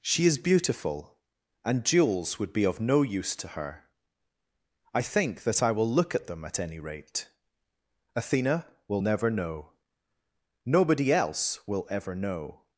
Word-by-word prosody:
"She 170 - +3
is 165 -4 +6
beautiful, 175 - 0 0.4
and 120 +1 -1
jewels 120 - +3
would 105 - -4
be 105 -2 +2
of 95 +3 0
no 135 +6 +4
use 100 -10 -1
to - - -7
her. - - -9 1.1
I - - +2
think - - -1
that - - +3
I 115 -2 +4
will 110 0 +1
look 175 +7 +2
at - - -2
them, 80 -2 -10
at 80 +3 -3
any 80 -1 -6
rate. 75 -1 -7 0.9
Athena 145 +4 0 0.2
will 100 -1 -1
never 105 +3 +1
know. 80 -8 -5 0.9
Nobody 150 -1 +4
else 75 - +1
will 100 -2 -4
ever 100 -2 -5
know." 90 -5 -6
110 Hz, 150 wpm, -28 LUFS, 90-140 Hz, 1.1 s, is